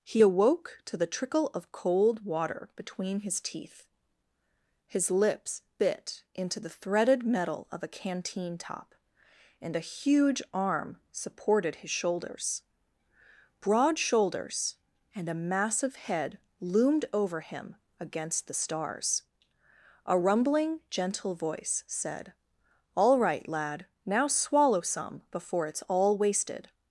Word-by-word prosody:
He 225 -2 +6
awoke 215 - +5
to - - -7
the 170 - +1
trickle 290 - 0
of 170 - -9
cold 205 +4 +2
water 160 -3 -4
between 195 +1 -6
his 195 -3 -1
teeth. - - -10 1.0
His 190 -4 +1
lips 200 +3 +1
bit - - -1
into 185 -1 -4
the 165 - -10
threaded 225 +9 +3
metal 175 -9 -1
of - - -10
a 155 - -6
canteen 180 -1 -6
top, 175 - -12 0.7
and 170 0 -8
a 165 -1 -4
huge 285 -2 +3
arm 190 0 -2
supported 210 -7 0
his 175 - -10
shoulders. 175 +1 -2 1.0
Broad 260 +11 +4
shoulders 215 - +1 0.4
and 185 -6 -8
a 165 - -3
massive 205 +10 0
head 190 +2 -4 0.2
loomed 235 +12 +3
over 200 -6 0
him 200 +5 -12 0.2
against 165 -1 -3
the - - -11
stars. 155 -2 -1 0.8
A 180 - +3
rumbling, 285 - +3
gentle 190 +1 -2
voice 160 -3 -2
said: - - -5 0.6
"All 235 +8 +7
right, 220 -4 +1
lad, 155 +2 -5 0.2
now 225 +9 +3
swallow 285 -6 +5
some 160 -2 -4
before 175 -2 -3
it's 155 - -6
all 195 +2 +3
wasted." 205 -1 +1
195 Hz, 125 wpm, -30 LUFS, 175-225 Hz, 1.0 s, All